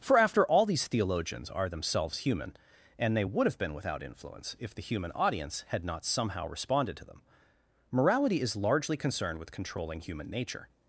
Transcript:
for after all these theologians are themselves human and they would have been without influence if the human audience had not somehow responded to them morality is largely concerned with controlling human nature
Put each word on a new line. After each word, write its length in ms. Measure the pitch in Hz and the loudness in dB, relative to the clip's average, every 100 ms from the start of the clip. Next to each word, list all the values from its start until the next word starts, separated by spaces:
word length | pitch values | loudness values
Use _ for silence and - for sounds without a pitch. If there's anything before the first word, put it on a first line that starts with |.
for 160 | - 262 | 6 6
after 260 | 220 214 | 8 6
all 220 | - 170 | 6 6
these 220 | 214 156 - | 6 2 2
theologians 640 | 110 95 90 80 - - | 2 4 2 0 -6 -6
are 180 | 90 95 | -2 -2
themselves 500 | 82 - 98 80 - | -2 -2 0 0 -2
human 380 | 139 92 - - _ - - - | 0 0 -4 -12 _ -20 -20 -2
and 180 | 113 | 2
they 100 | 113 | 4
would 220 | 95 143 254 | 2 2 0
have 120 | - | 0
been 160 | 87 | -6
without 280 | 73 87 76 | -4 -6 -6
influence 540 | 67 60 73 - - - | -8 -12 -14 -12 -14 -10
if 160 | 113 | -10
the 80 | - | -10
human 300 | - 110 85 | -6 -4 -4
audience 540 | - 190 104 73 - - | 0 0 0 -6 -10 -6
had 160 | 85 | -4
not 220 | 87 82 - | -4 -6 -4
somehow 420 | - 110 90 80 | -2 -2 -4 -6
responded 480 | 78 - 135 117 - | -8 -2 0 0 -6
to 80 | |
them 180 | - - _ _ _ _ _ _ _ | -14 -20 _ _ _ _ _ _ _
morality 480 | 123 151 254 285 170 | 2 4 4 2 2
is 160 | 120 104 | 0 0
largely 400 | 104 151 143 151 | 2 2 0 -2
concerned 420 | 143 - 92 80 | -2 -2 -4 -4
with 140 | 82 | -8
controlling 480 | - 95 95 80 80 | -8 -6 -6 -4 -6
human 300 | 82 78 73 | -6 -8 -6
nature 400 | 110 120 - - _ | -6 -6 -8 -14 _